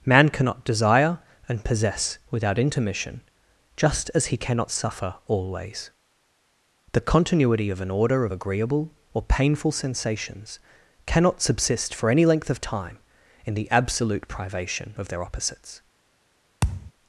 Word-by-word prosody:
Man 135 +4 +9
cannot 130 -3 -1
desire 125 +8 +4 0.3
and 115 -5 -4
possess 110 -4 0
without 110 -3 -1
intermission, 120 -6 -1 0.6
just - - +2
as - - +3
he - - -2
cannot - - -2
suffer - - -3
always. 95 -3 -5 1.0
The - - +3
continuity 135 - +3
of 95 -1 -5
an 95 - -6
order 115 +6 +2
of 110 - -3
agreeable 110 - -2 0.2
or 115 - -1
painful 145 +6 +2
sensations 110 -7 -5 0.5
cannot 175 +2 +3
subsist - - +1
for 110 - +1
any 165 +2 +6
length 155 -2 +3
of 125 - -4
time - - -7 0.5
in 110 - -4
the 105 0 -4
absolute 120 -3 +2
privation 95 +3 -6
of 100 - -7
their 90 -1 -6
opposites. - - -6
115 Hz, 130 wpm, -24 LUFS, 105-140 Hz, 1.0 s, Man